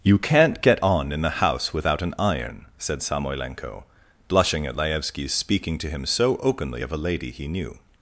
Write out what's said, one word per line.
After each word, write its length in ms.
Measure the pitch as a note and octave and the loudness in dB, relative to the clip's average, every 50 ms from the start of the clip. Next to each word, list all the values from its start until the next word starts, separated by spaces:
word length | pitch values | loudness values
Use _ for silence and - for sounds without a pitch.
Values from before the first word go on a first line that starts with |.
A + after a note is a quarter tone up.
| _ | _
"You 140 | G2+ G2+ | 6 6
can't 440 | F#2+ - - D3+ D3 D#3+ D3+ - - | 6 4 4 6 6 6 6 4 4
get 220 | - C3 A2+ - | 4 4 6 6
on 300 | - F#2+ F#2 D#2+ C2+ C#2 | 4 2 4 2 0 -2
in 80 | D2 D2+ | -2 -2
the 100 | D#2+ D#2+ | -2 -2
house 440 | - - G2 E2 C2 B1+ - - - | 0 2 0 0 2 0 -4 -4 -4
without 260 | D#2+ - D#2+ D2+ - | 0 0 0 0 0
an 140 | F2+ E2+ - - | -2 -6 -4 0
iron," 460 | G2 G#2 D#2+ C2 A#1 A1+ A1 G#1 - - _ - | 0 0 0 -2 -6 -8 -10 -14 -18 -20 _ -10
said 220 | - - D#2 C2 | -6 -6 -6 -6
Samoylenko, 840 | - - D2+ C#2+ C#2+ C2+ C#2 C2+ B1+ B1+ C2 - - A#1+ G1+ G1+ - _ _ _ _ _ _ _ _ _ | -4 -4 -4 -4 -2 -4 -4 -6 -6 -8 -8 -10 -10 -10 -12 -12 -16 _ _ _ _ _ _ _ _ _
blushing 380 | F2+ F#2 F2+ - - D#2 D2+ | 4 4 4 4 0 -2 -4
at 100 | C2+ B1 | -4 -4
Laevsky's 580 | C2+ D#2 D#2 D#2 D#2 D2 - - D2 C#2 C#2 - | -2 -2 0 -2 -2 -4 -4 -6 -6 -6 -4 -4
speaking 420 | - - - G2+ F#2+ - - D#2+ D2 | -4 0 0 0 0 0 -2 -4 -4
to 120 | - D#2 | -4 -6
him 160 | D2+ C#2+ C2+ | -6 -6 -4
so 320 | - - - A#2 C3 B2 - | -4 0 2 2 2 0 2
openly 460 | - C3 - - D#2+ C2 A#1+ A#1+ | 0 0 0 0 -4 -6 -6 -6
of 100 | C2 - | -6 -6
a 60 | D#2 | -6
lady 340 | D2+ D#2 F2 F2 D#2 C#2+ B1 | -4 -2 -2 -2 -2 -4 -8
he 160 | - - C#2+ | -8 -8 -8
knew. 300 | D2 E2+ F#2+ D2+ A#1 - - _ _ _ _ | -6 -4 -4 -6 -6 -10 -16 _ _ _ _